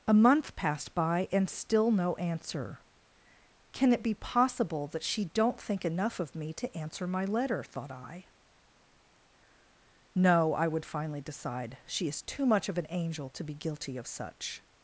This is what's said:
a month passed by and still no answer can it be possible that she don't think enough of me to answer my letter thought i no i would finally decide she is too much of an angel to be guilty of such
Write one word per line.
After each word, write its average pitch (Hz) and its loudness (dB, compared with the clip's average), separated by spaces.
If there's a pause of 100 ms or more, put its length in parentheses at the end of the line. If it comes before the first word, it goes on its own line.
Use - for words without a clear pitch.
a 220 6
month 240 8
passed 151 -2
by 170 2
and 190 2
still 220 2
no 180 2
answer 160 -6 (920)
can 254 4
it 214 0
be 220 0
possible 202 0
that 160 -6
she - -2
don't 220 0
think - -4
enough 180 -2
of 170 -6
me 156 -6
to - -6
answer 156 -6
my 185 -2
letter 208 -2
thought 135 -10
i 139 -14 (1900)
no 170 6
i 165 0
would 156 -2
finally 151 -6
decide 127 -8
she - -4
is - -6
too - -4
much 220 4
of 175 -2
an 165 -4
angel 165 -4
to - -10
be 147 -6
guilty 147 -6
of 120 -10
such - -10 (220)